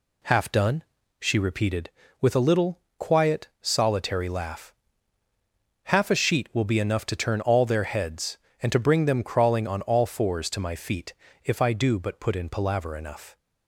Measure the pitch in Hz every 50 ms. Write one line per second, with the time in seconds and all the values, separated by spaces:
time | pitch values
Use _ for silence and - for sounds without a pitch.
0 | _ _ _ _ _ - 127 110 - - - 110 101 107 135 160 - _ _ _
1 | _ _ _ _ - - - 110 95 95 - - 110 98 90 87 82 - _ _
2 | - - _ _ - 127 - 131 123 147 175 180 175 180 170 _ _ _ _ _
3 | - - 165 160 156 156 156 - - _ _ _ - - - - 113 110 107 95
4 | - - 98 92 90 90 90 90 85 82 80 - - - _ _ _ _ _ _
5 | _ _ _ _ _ _ _ _ _ _ _ _ _ _ _ _ _ - - 190
6 | 202 - 196 - - - 175 135 107 - - 120 110 101 113 110 104 104 110 107
7 | - - 110 - - 120 110 104 - 120 117 123 127 113 113 107 98 - - 110
8 | 90 82 80 80 - - - _ _ _ _ _ - 120 - 127 110 143 156 160
9 | 156 143 135 123 117 - - 123 117 120 117 113 110 92 98 98 - - 117 120
10 | 120 - - - 113 95 87 82 78 - - 104 92 85 85 - - - 104 85
11 | - - - _ _ - _ _ _ - 117 - 135 120 120 101 131 131 117 95
12 | 87 101 - _ - 113 95 92 87 82 - - 98 98 98 98 82 82 78 76
13 | 80 76 73 - - - - _ _ _ _ _ _